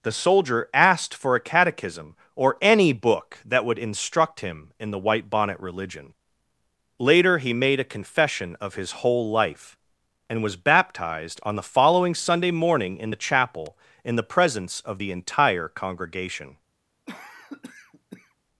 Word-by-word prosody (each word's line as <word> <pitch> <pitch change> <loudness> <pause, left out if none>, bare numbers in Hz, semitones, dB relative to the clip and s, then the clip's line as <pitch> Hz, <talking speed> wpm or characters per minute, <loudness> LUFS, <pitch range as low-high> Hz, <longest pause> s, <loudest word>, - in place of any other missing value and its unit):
The 110 - -3
soldier 155 - +1
asked 185 -4 +5
for 130 -2 -1
a 120 - 0
catechism 95 - 0 0.2
or 135 +1 +1
any 200 -5 +6
book 115 -8 -2
that - - +1
would 115 -1 -2
instruct 120 +9 -2
him 80 -5 -11
in 110 -1 -9
the 100 - -7
white 110 +2 -1
bonnet 105 -3 -2
religion. 90 -5 -12 0.9
Later 175 +7 +6
he 130 -6 -3
made 135 +3 +1
a 135 - -6
confession 100 - -2
of 100 -2 -9
his 95 -2 -8
whole 120 -2 +1
life 110 -9 -2 0.5
and 115 0 -5
was 105 -3 -4
baptized 85 -2 +1
on 105 0 -5
the 105 - -9
following 175 +6 +4
Sunday 175 +2 0
morning 165 - -1
in 110 -1 -9
the 105 - -6
chapel 120 - -1 0.3
in 120 - -5
the 115 - -3
presence 140 - 0
of 105 -3 -11
the 100 0 -7
entire 90 -1 0
congregation. 90 -6 -9
110 Hz, 145 wpm, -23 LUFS, 95-150 Hz, 0.9 s, any